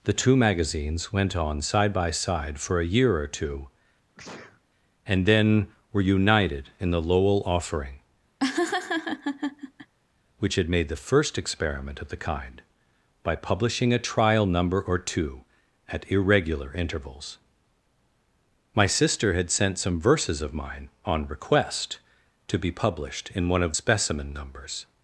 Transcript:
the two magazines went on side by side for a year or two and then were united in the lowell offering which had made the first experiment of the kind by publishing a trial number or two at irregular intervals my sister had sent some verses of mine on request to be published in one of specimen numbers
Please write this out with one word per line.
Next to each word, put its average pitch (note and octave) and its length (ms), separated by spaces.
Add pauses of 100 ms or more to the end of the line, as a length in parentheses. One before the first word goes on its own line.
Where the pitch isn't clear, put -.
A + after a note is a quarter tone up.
the G#2 100
two B2+ 220
magazines E2+ 760
went G2 220
on D2+ 260
side G#2 320
by F2 160
side D2+ 500
for F2+ 200
a E2+ 80
year A2 300
or D2 100
two C#2 400 (1400)
and F#2+ 220
then G#2+ 400 (260)
were G2+ 80
united F#2+ 800
in F#2 100
the E2+ 120
lowell F#2+ 440
offering D#2 540 (2500)
which - 180
had F2+ 120
made E2+ 220
the D#2 120
first - 360
experiment C#2 640
of - 80
the - 80
kind C2+ 460 (600)
by E2 140
publishing A#2 560
a A#2+ 60
trial A2 480
number F2+ 340
or F#2 180
two C#2+ 460 (440)
at - 220
irregular E2 640
intervals D#2 640 (1400)
my G#2 120
sister A2 460
had F2 180
sent F#2+ 280
some F2+ 220
verses F2+ 420
of C#2+ 100
mine C#2 380 (160)
on D#2 200
request - 720 (500)
to G2 100
be F2+ 120
published - 640
in F2+ 140
one F2+ 140
of E2 140
specimen D#2 600
numbers C#2 540 (180)